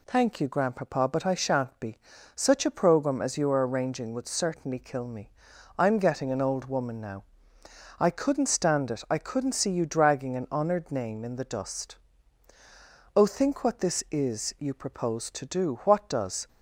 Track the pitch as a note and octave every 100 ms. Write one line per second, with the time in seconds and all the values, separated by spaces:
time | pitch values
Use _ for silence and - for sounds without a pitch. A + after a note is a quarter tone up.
0 | - B3+ A#3+ - C#3 D3 C3 - B2+ C#3
1 | C3 D#3+ F#3 F3+ - D3+ C3 _ A2+ -
2 | _ - - - - C4+ D4+ - F#3 D#3+
3 | D3 C3 A#2+ D3 C#3+ C3+ B2+ C3 C3 C3
4 | A2+ A#2 - - E3+ D#3 C3+ B2+ - B2+
5 | A#2+ A2+ G2+ _ - - - - F#3 A3
6 | F#3 D3 C3+ C3 C3+ C3+ B2+ C3 A#2+ A2+
7 | G#2+ G2 - _ _ _ - - - -
8 | E3+ - - C#4+ C4+ - E3+ D3+ B2+ A2+
9 | - D#3 - C4 C4 - G#3 F3+ D#3+ D#3+
10 | D3+ C#3+ C3+ B2+ B2 D3+ D#3 F3+ E3 C#3
11 | A2+ A2 A#2 B2 C3 A2 F#2+ - - -
12 | _ _ _ _ _ _ - - - -
13 | _ G3+ G#3 - C#4 C#4 B3 - F3+ -
14 | - D3+ C3+ G#2+ - - C#3+ C3+ C3+ -
15 | A#2+ A2+ - - C3 F3+ F3+ A#2+ - G#3
16 | - C3 F#2+ - - _